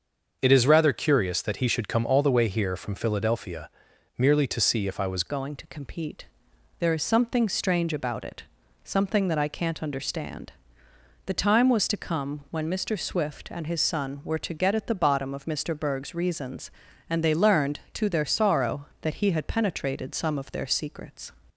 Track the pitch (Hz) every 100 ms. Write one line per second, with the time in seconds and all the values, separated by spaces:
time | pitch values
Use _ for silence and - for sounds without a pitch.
0 | _ _ _ _ 131 135 123 156 156 -
1 | - 139 92 87 - 101 123 - 110 117
2 | 117 135 143 123 113 101 98 92 - 95
3 | 117 104 110 117 - 82 78 _ _ _
4 | _ - 131 147 143 - - 113 98 -
5 | 95 92 - 143 135 147 - 156 139 -
6 | 156 - - _ _ _ _ _ 170 160
7 | - 226 240 240 226 - - 175 170 151
8 | 123 110 - - - _ _ _ - 196
9 | 196 208 190 151 147 - 170 160 151 135
10 | - 165 147 - - - _ _ - -
11 | - _ - 190 202 220 254 226 - 196
12 | - 160 139 147 - 160 156 185 - 214
13 | - 185 151 - - 170 156 165 - 160
14 | 135 139 156 160 - 160 185 214 - 196
15 | 151 139 135 139 - 151 - 151 147 135
16 | 139 170 180 165 127 151 - - - -
17 | - 165 160 156 214 175 139 147 - -
18 | 214 170 147 - 214 156 123 143 139 _
19 | 156 - 202 160 - - 214 - 139 135
20 | 139 - 160 147 135 135 131 - 147 -
21 | 143 - - - -